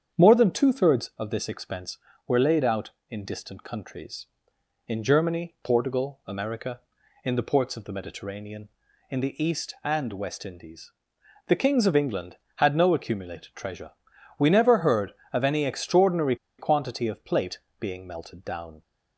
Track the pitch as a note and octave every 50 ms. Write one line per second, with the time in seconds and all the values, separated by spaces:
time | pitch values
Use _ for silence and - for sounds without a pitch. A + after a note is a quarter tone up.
0 | _ _ _ - E3+ G3+ A#3 A3+ A#3+ F3+ - - C#4 C#4 B3+ - G3 E3+ C#3 A#2
1 | - - _ - A2+ G#2 A2+ G#2 - - G2 - - _ F#2+ F#2 F#2 - - _
2 | _ _ _ _ _ - B2 B2 C3 D3 E3 D#3 C3+ A#2+ A2+ A2 G#2 - _ _
3 | _ _ A2+ G#2 G2+ - G2 - - - G2 F2+ _ - - A2 F2+ - - F2
4 | D#2 - - - - _ _ _ _ _ _ _ _ _ _ _ _ - A2+ A2+
5 | G#2+ A#2+ C#3+ D#3 E3 E3 E3+ E3 F3 F3 _ _ _ - B2 A#2 A#2+ C3 B2+ B2+
6 | C3 C#3+ C#3 _ _ - G2+ G2 G2+ A2 A2+ A2+ - B2+ B2 - _ _ _ _
7 | _ _ _ _ _ C3 B2+ A#2+ A2+ - - C#3 B2+ - - A#2 G#2 - G2 G2
8 | F#2 G2 - - - G2 G2 G#2 G#2 G#2 G#2+ G#2+ G#2 - _ _ _ _ _ _
9 | _ _ C3 B2+ B2+ C3+ - - D3+ E3 E3 - - - - _ - D3 D3+ D#3
10 | C#3 A2+ G2+ F#2+ G2+ F#2 - - - G2 F2+ F2 - D#2+ E2 - - - _ _
11 | _ _ _ _ _ - _ _ _ - F3 - - C#4 C#4+ B3+ G3+ G3 D3 D3
12 | D3 C3+ G#2 F#2 F2 F2+ - _ _ _ _ - C#3+ D3 C#3+ D#3 F3 F#3 E3+ C#3+
13 | - - A2+ G2 F#2 F2 E2+ D#2+ - - _ - - G2 F2+ - E2 - _ _
14 | _ _ _ _ - - - _ C#3+ D3+ F3+ G#3+ A#3 B3 A#3+ F#3+ D#3+ D#3 A#2+ G#2+
15 | G2+ G2+ - _ _ _ - B2 B2 C#3 D3 D3+ D3 C3+ - - - - - F3+
16 | F#3+ G3 F3 E3+ D#3 C3+ B2 - _ _ _ _ - - D3+ D3 C3+ D3 - -
17 | A#2 G#2+ A2 _ _ - E3+ D3+ F#2+ - - - _ _ _ _ - G2 F#2 F#2
18 | F#2 F2+ F2 E2 D#2+ - - F2 _ - F2+ E2+ E2+ E2 D#2+ D#2 _ _ _ _
19 | _ _ _